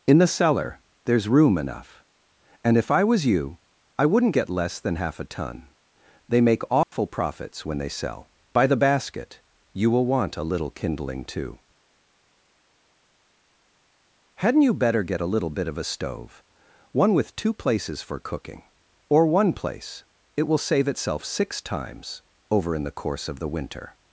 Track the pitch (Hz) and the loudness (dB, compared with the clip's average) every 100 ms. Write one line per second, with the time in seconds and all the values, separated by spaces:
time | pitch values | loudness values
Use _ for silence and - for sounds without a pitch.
0 | - 151 180 - 170 113 65 - _ _ | 8 6 6 4 2 2 -2 -10 _ _
1 | - 120 101 135 151 87 69 57 - - | 0 0 4 6 6 4 -2 -8 -16 -20
2 | _ _ _ _ _ _ 117 117 - 151 | _ _ _ _ _ _ 2 2 2 0
3 | 208 233 135 90 71 85 _ _ _ - | 2 2 2 0 -2 -10 _ _ _ 0
4 | 151 214 233 143 - 90 85 - - 82 | 2 4 2 0 0 -2 -4 -4 -4 -2
5 | 85 - 71 - 67 60 - _ _ _ | -4 -6 -10 -8 -8 -10 -18 _ _ _
6 | _ _ - 120 120 113 - 131 185 - | _ _ -2 2 4 2 0 0 0 -4
7 | 101 - 80 - - - 82 73 71 - | -4 -2 -4 -6 -14 -10 -6 -4 -4 -6
8 | 64 53 - _ _ 120 131 131 139 139 | -8 -10 -18 _ _ 0 2 4 2 0
9 | - - - - _ _ _ 95 113 120 | -4 -12 -14 -20 _ _ _ -2 2 2
10 | 123 131 92 - 80 87 73 - 110 73 | 2 0 -2 -4 -4 -2 -4 -4 -4 -4
11 | 67 65 65 - 65 - _ _ _ _ | -6 -8 -8 -8 -8 -12 _ _ _ _
12 | _ _ _ _ _ _ _ _ _ _ | _ _ _ _ _ _ _ _ _ _
13 | _ _ _ _ _ _ _ _ _ _ | _ _ _ _ _ _ _ _ _ _
14 | _ _ _ - 196 285 277 139 120 110 | _ _ _ -2 2 4 4 4 2 2
15 | 92 87 85 107 85 76 82 76 78 - | 0 -2 0 0 -2 -2 -4 -4 -6 -6
16 | 69 57 58 - _ _ _ _ _ 123 | -8 -8 -14 -20 _ _ _ _ _ 0
17 | 202 175 - - 214 220 139 110 - 76 | 4 2 0 -4 -4 -2 -2 -2 -2 -10
18 | - 69 - 85 - 50 _ _ _ _ | -8 -10 -8 -10 -10 -18 _ _ _ _
19 | _ 151 165 170 208 - - - - - | _ 4 6 4 2 0 -6 -8 -14 -18
20 | _ _ _ - 151 156 - 143 135 - | _ _ _ -4 0 0 2 0 0 -2
21 | - 78 - - 202 - - 87 58 60 | -4 -4 -6 -6 -4 -6 -6 -6 -6 -12
22 | - - _ _ _ 107 85 80 71 - | -16 -18 _ _ _ 0 0 -2 -4 -6
23 | 80 71 - 69 78 80 65 - - _ | -6 -6 -8 -6 -6 -4 -6 -10 -16 _
24 | _ | _